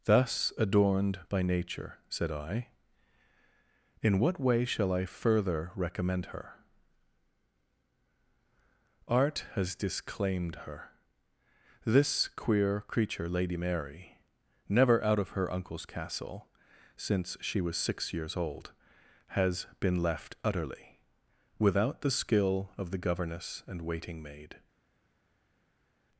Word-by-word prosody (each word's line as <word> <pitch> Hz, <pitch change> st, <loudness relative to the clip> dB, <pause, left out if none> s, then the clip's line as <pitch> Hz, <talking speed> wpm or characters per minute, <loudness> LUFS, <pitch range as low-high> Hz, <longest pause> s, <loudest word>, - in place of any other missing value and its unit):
'Thus 115 Hz, +3 st, +5 dB
adorned 100 Hz, -2 st, +4 dB
by 95 Hz, -2 st, +1 dB
nature,' 90 Hz, -1 st, -2 dB
said 85 Hz, -1 st, -2 dB
I, 80 Hz, +11 st, -4 dB, 1.3 s
'in 105 Hz, -3 st, +4 dB
what 170 Hz, -, +2 dB
way 125 Hz, -2 st, +4 dB
shall 105 Hz, -6 st, +1 dB
I 90 Hz, 0 st, +1 dB
further 95 Hz, -4 st, +1 dB
recommend 90 Hz, 0 st, -2 dB
her? -, -, -11 dB, 2.5 s
Art 135 Hz, +5 st, +3 dB
has 95 Hz, -3 st, -1 dB
disclaimed 90 Hz, -4 st, -2 dB
her. -, -, -11 dB, 0.9 s
This 135 Hz, +6 st, +5 dB
queer 105 Hz, -2 st, +1 dB
creature, 105 Hz, -7 st, -1 dB
Lady 90 Hz, 0 st, -1 dB
Mary, 85 Hz, -1 st, -5 dB, 0.5 s
never 120 Hz, +1 st, +6 dB
out 105 Hz, -1 st, +4 dB
of 95 Hz, -, -2 dB
her 95 Hz, -2 st, -2 dB
uncle's 90 Hz, 0 st, -6 dB
castle -, -, -7 dB, 0.5 s
since 90 Hz, -3 st, -1 dB
she 105 Hz, -, -1 dB
was 85 Hz, -2 st, -1 dB
six -, -, -1 dB
years 80 Hz, 0 st, -4 dB
old, 80 Hz, -4 st, -4 dB, 0.6 s
has 95 Hz, -2 st, +1 dB
been 90 Hz, -3 st, +2 dB
left 80 Hz, -3 st, -2 dB
utterly -, -, -4 dB, 0.5 s
without 105 Hz, +5 st, +3 dB
the 140 Hz, -, +1 dB
skill 100 Hz, -6 st, +2 dB
of 95 Hz, -3 st, -5 dB
the 95 Hz, -, -2 dB
governess 85 Hz, -1 st, -3 dB
and 85 Hz, -3 st, -8 dB
waiting 85 Hz, 0 st, -6 dB
maid. 75 Hz, 0 st, -15 dB
95 Hz, 110 wpm, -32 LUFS, 85-105 Hz, 2.5 s, never